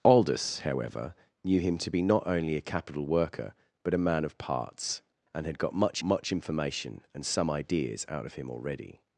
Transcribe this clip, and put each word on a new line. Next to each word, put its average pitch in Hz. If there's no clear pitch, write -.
Aldous, 110
however, 62
knew 92
him 87
to 85
be 87
not 104
only 82
a 73
capital 73
worker, 80
but 85
a 90
man 82
of 76
parts, -
and 78
had 80
got -
much 101
much 92
information 73
and 71
some 82
ideas 73
out 69
of -
him 64
already. 60